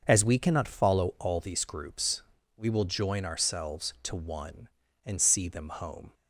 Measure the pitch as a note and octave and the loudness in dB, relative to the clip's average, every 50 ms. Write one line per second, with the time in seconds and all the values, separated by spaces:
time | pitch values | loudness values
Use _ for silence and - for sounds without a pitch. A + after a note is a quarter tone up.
0 | - - A#2+ G#2 G#2 A2+ B2 B2+ - F3+ D#3+ D3 A#2 - - - - G2 F#2+ F#2+ | 6 6 6 6 8 6 4 4 4 4 4 2 0 -2 0 2 4 4 6 4
1 | F2+ E2+ - _ - F2+ F2 E2+ - G2 F2 - - - - D#2 D2 D2 - - | 2 0 -2 _ -4 -2 -2 -2 -4 -4 -4 -4 -4 -4 -6 -10 -10 -10 -8 -4
2 | - - - - _ _ _ _ _ _ _ - A2 A#2 A2 G#2+ G2+ F#2 - - | -2 -2 -2 -4 _ _ _ _ _ _ _ -4 -2 0 2 2 2 0 0 -2
3 | G2+ G2 G2 G2+ F#2+ E2+ D#2+ - - - - F2 D#2+ D2+ D2+ D#2+ - - - - | 0 0 0 -2 -2 -4 -2 -2 -2 -2 -2 -4 -6 -6 -6 -6 -8 -10 -10 -8
4 | - - - F2+ E2 D#2+ D#2 D2+ D2 - - G#2 A#2 - _ _ _ _ _ _ | -8 -6 -6 -6 -6 -6 -6 -8 -8 -10 -12 -16 -20 -20 _ _ _ _ _ _
5 | _ - G2+ - - - - G#2 F#2 E2+ - F2 D#2 D#2 - - F2+ D#2+ - - | _ -8 -2 2 2 2 2 2 0 -6 -8 -10 -12 -10 -10 -10 -10 -10 -10 -14
6 | - - _ _ _ | -16 -18 _ _ _